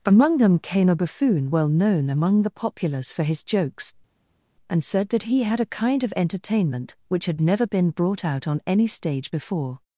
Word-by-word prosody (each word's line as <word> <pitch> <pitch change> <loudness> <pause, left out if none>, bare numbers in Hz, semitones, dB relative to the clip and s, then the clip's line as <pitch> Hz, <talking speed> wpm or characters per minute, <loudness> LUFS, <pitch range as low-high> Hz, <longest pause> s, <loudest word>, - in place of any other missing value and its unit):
Among 255 +11 +6
them 205 -9 +5
came 185 +3 +1
a 180 - +4
Buffoon 170 - 0
well 155 0 +1
known 160 -3 +2
among 180 +9 +3
the 210 - -2
populace 155 - -3
for 165 - -3
his 155 0 0
jokes, 185 -10 -1 0.7
and 165 -3 0
said 195 +1 +2
that 230 -3 0
he 250 +2 +1
had 225 +2 -1
a 235 - -3
kind 260 +4 0
of 245 -6 -2
entertainment 175 - -2
which 180 0 -2
had 165 -3 -3
never 200 +9 +2
been 180 -4 +1
brought 180 +4 -2
out 145 -2 -3
on 150 0 -2
any 210 +5 +2
stage 145 -9 -3
before. 145 -5 -6
180 Hz, 195 wpm, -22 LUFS, 155-210 Hz, 0.7 s, Among